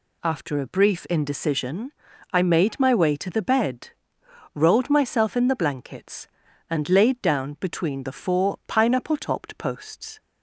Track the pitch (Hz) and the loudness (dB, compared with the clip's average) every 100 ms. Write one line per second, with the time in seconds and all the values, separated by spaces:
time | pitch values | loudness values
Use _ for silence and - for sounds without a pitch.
0 | _ _ 170 151 - 147 135 185 202 180 | _ _ -4 -4 -4 -4 -2 2 2 2
1 | - 165 147 139 160 139 127 170 262 _ | -2 0 0 -2 -2 -2 -4 -6 -8 _
2 | _ - - 175 180 165 208 - 262 233 | _ -20 -2 0 4 4 2 2 2 4
3 | 156 143 185 220 190 269 160 123 - _ | 2 0 -2 -4 0 0 0 -6 -16 _
4 | _ _ _ - - 151 160 220 247 294 | _ _ _ -20 -16 2 4 4 4 2
5 | 254 226 220 247 247 262 160 131 - 135 | 2 0 0 0 0 0 -2 -4 -12 -16
6 | - - - _ _ _ _ 160 147 190 | -14 -18 -18 _ _ _ _ -4 2 4
7 | 233 254 180 139 135 147 180 - 165 139 | 4 2 0 0 -4 -6 -8 -4 -4 -4
8 | 135 - - 180 196 - - - 226 247 | -6 -8 -2 0 -2 -4 -4 0 2 0
9 | - 311 - - - - 127 123 - - | -2 -6 -2 -6 -6 -8 -6 -6 -14 -16
10 | - - _ _ | -18 -18 _ _